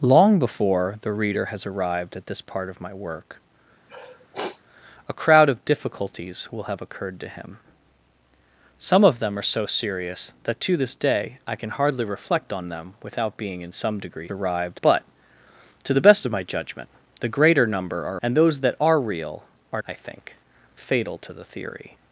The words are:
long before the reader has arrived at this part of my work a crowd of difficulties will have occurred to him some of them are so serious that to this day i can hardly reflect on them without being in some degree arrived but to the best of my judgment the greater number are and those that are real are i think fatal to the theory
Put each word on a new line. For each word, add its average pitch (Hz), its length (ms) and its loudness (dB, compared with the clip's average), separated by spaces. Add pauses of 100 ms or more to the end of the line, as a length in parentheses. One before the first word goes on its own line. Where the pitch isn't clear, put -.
long 175 360 8
before 101 640 0
the 113 80 -2
reader 104 400 0
has 104 160 -8
arrived 90 480 -4
at 98 100 -10
this - 160 -8
part 95 300 -8
of 90 100 -16
my 90 100 -10
work 92 440 -10 (1700)
a 143 40 -8
crowd 156 360 6
of 120 160 -4
difficulties - 880 -4
will 110 120 -8
have 101 180 -6
occurred 95 400 -10
to - 80 -10
him 92 300 -16 (1160)
some - 280 4
of 131 160 6
them 104 180 -2
are - 140 -4
so 110 120 0
serious 92 680 -4 (100)
that - 160 -2
to 185 160 0
this 135 220 -2
day 117 400 0 (100)
i 113 80 -4
can 110 140 -8
hardly 139 340 -2
reflect 107 480 -4
on 92 160 -6
them 85 280 -10 (100)
without 113 320 -4
being 95 240 -8
in 87 100 -10
some 104 300 -4
degree 87 300 -12
arrived 90 500 -4
but 139 220 4 (800)
to 135 100 0
the 135 100 2
best 202 220 8
of 110 80 -2
my 95 100 -2
judgment - 460 -8 (320)
the 120 80 -2
greater 147 360 4
number 92 400 -2
are 92 160 -4
and 120 160 0
those 156 220 4
that 131 200 0
are 160 220 2
real 82 460 -6 (260)
are 110 120 -4
i 90 60 -10
think - 440 -16 (400)
fatal 110 420 -2
to - 140 -14
the 92 120 -14
theory - 500 -12 (180)